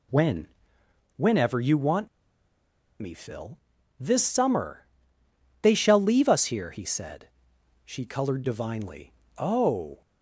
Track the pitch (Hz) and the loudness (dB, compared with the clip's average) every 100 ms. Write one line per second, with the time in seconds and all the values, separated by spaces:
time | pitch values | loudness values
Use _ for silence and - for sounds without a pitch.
0 | _ 135 160 87 - _ _ _ _ _ | _ 0 2 -2 -10 _ _ _ _ _
1 | _ - 175 214 120 123 127 151 139 180 | _ -2 2 4 2 0 0 2 2 -2
2 | 214 _ _ _ _ _ _ _ _ _ | -6 _ _ _ _ _ _ _ _ _
3 | 95 82 - - 87 165 _ _ _ _ | -12 -12 -14 -14 -14 -18 _ _ _ _
4 | 131 247 - - 262 208 78 - _ _ | 0 0 2 2 2 0 -2 -12 _ _
5 | _ _ _ _ _ _ 214 214 - 208 | _ _ _ _ _ _ 4 4 4 4
6 | 196 247 277 165 - 110 85 - 87 - | 6 4 4 2 2 -4 -6 -10 -6 -6
7 | 87 80 - _ _ _ _ _ - - | -8 -14 -20 _ _ _ _ _ -14 -10
8 | 120 - 139 135 127 110 113 113 98 71 | -8 -4 -2 -2 -2 -4 -4 -4 -8 -12
9 | - _ _ - 160 233 214 104 76 69 | -20 _ _ -8 -4 0 0 0 -8 -14
10 | _ _ | _ _